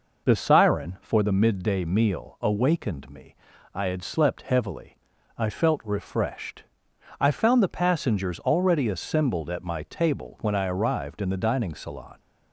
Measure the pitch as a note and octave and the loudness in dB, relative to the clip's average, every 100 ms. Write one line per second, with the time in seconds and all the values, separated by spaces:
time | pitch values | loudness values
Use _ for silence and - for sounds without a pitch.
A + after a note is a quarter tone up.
0 | _ _ - A2+ - D3+ F#3+ F2+ D2 F#2 | _ _ 2 2 6 6 6 2 -4 -10
1 | - A2 G2+ F#2+ A2+ G2 F#2+ F#2+ E2+ G2 | 0 2 2 4 2 2 -2 0 0 2
2 | A2 D#2+ A#1 - A2 G#2 C3 E3 - D2 | 2 0 -8 -4 -2 2 2 2 -2 -6
3 | C2+ C#2+ - _ - - - - G2 F#2 | -10 -16 -20 _ -20 -20 -12 -4 -2 -4
4 | - - C#3+ - - B2+ G#2 C2+ A1 _ | -4 0 0 0 0 0 0 -10 -14 _
5 | _ _ _ - A2 - E3 D#3+ G#2+ G#2 | _ _ _ -4 -4 0 0 0 -2 -4
6 | - A#2 G2+ - - - - _ _ _ | -2 -2 -2 -4 -14 -16 -20 _ _ _
7 | - - C#3 - A3+ B3+ G3+ - F3+ F3 | -20 -2 0 2 2 4 2 0 0 0
8 | C3 G#2 F#2 E2+ B2+ D#3+ F#3 D#3+ A#2+ F#2 | 0 0 -2 -2 -2 0 2 2 0 -4
9 | - D#3 D3 F2+ D2+ F2 F2+ E2 D2+ - | -2 0 2 0 -4 -6 -4 -6 -8 -2
10 | E3 G#2 B1+ - G#2+ G2+ F#2+ F#2 A#2 A#2 | -2 0 -6 -6 -2 0 0 0 0 -2
11 | D2 - F#2+ F#2+ A2 C3 F#2+ D#2 - C#2+ | -6 -4 -4 0 0 0 -2 -6 -10 -10
12 | B1 - _ _ _ | -14 -20 _ _ _